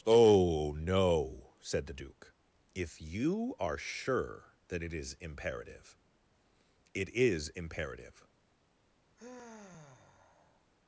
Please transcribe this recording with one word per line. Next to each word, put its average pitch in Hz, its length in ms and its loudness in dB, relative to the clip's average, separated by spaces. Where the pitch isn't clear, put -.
"Oh, 95 640 8
no!" 80 880 0
said 76 260 -4
the - 80 -14
Duke. 67 400 -16
"If 87 280 -8
you 156 580 -4
are 78 160 -2
sure 67 800 -6
that 85 140 -6
it 85 120 -8
is 71 200 -8
imperative" 67 840 -10
"It 95 160 -4
is 95 400 0
imperative." 73 760 -12